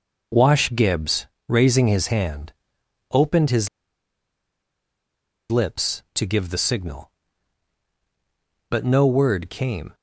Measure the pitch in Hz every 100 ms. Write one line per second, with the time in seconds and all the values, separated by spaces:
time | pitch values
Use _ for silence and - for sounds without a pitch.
0 | _ _ _ 117 135 147 - 117 107 85
1 | 80 - - _ - 117 131 123 120 98
2 | - 113 87 73 71 _ _ _ _ _
3 | _ 131 151 170 151 120 104 _ _ _
4 | _ _ _ _ _ _ _ _ _ _
5 | _ _ _ _ - 120 95 - - -
6 | _ - 98 107 90 85 - 117 85 67
7 | - _ _ _ _ _ _ _ _ _
8 | _ _ _ _ _ _ _ 113 123 135
9 | 139 127 139 95 85 - 131 92 - _